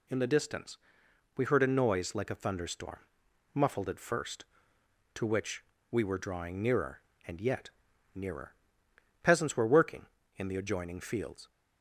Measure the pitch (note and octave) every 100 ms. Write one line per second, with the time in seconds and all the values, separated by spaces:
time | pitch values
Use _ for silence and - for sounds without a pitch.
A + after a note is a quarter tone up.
0 | _ C3 B2 D3 - F2 - - _ _
1 | _ _ _ - C3 C#3+ C3 C3 B2 F#2
2 | F2 G#2 G2 G2+ G#2+ F#2 E2+ - - -
3 | _ _ _ _ _ C#3+ C#3+ - F#2+ -
4 | - A#2+ - - - _ _ _ _ _
5 | _ - A2+ G#2+ - - _ _ _ A#2+
6 | G2 F#2 G2+ F2+ E2+ F#2 A2+ A#2+ C2+ -
7 | _ _ - E2+ A2+ C3 - _ _ _
8 | _ F#2+ F#2+ D2 C2+ _ _ _ _ _
9 | _ _ - E3+ D#3 - A2+ D3+ D#3+ -
10 | - _ _ - F#2+ F#2+ G2+ F#2+ F2 F2+
11 | - A2 D2+ - - _ _ _